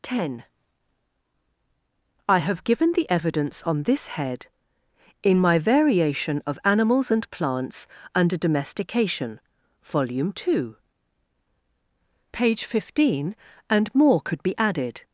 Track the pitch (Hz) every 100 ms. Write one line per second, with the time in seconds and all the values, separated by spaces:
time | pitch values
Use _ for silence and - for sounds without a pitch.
0 | - 247 160 120 - _ _ _ _ _
1 | _ _ _ _ _ _ _ _ _ _
2 | _ _ - 185 156 185 - 233 330 339
3 | 311 175 165 156 147 - 170 151 147 277
4 | - - 135 123 - _ _ _ _ _
5 | _ _ 202 185 180 170 170 277 302 190
6 | 156 143 - 147 - 139 196 208 220 254
7 | 254 226 - - 147 127 131 - - -
8 | - 190 175 175 170 147 139 - 190 240
9 | 214 - 120 107 _ _ _ _ - 151
10 | 127 127 170 - 349 262 117 - _ _
11 | _ _ _ _ _ _ _ _ _ _
12 | _ _ _ - 240 226 - 220 - -
13 | 294 143 151 214 - - _ 208 214 262
14 | 302 214 - 165 185 - 220 170 123 -
15 | _